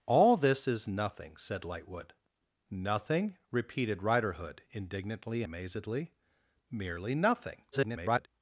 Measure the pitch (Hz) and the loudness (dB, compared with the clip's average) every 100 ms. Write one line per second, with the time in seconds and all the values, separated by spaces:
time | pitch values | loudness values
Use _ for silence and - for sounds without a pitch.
0 | - 131 220 226 135 135 - 113 - 98 | 4 6 8 8 4 4 0 -2 -2 -2
1 | 104 - 78 80 - 98 87 85 80 87 | -2 -4 -16 -12 -6 -6 -4 -8 -8 -12
2 | - _ _ _ _ _ _ 95 98 107 | -12 _ _ _ _ _ _ -4 0 0
3 | - 160 208 185 _ 120 117 - 117 95 | 2 0 0 -6 _ -2 -2 -2 -2 0
4 | 101 120 110 82 82 - _ 110 92 98 | 2 4 2 -4 -10 -12 _ -10 -6 -6
5 | 98 110 - 117 107 85 92 110 107 120 | -6 -8 -6 -4 -4 -6 -8 -8 -6 -6
6 | 165 _ _ _ _ _ _ 113 92 85 | -6 _ _ _ _ _ _ -6 -4 -4
7 | 104 143 202 247 82 - _ 135 117 117 | -2 2 2 2 -4 -12 _ -2 -2 -2
8 | 90 120 _ _ | 0 0 _ _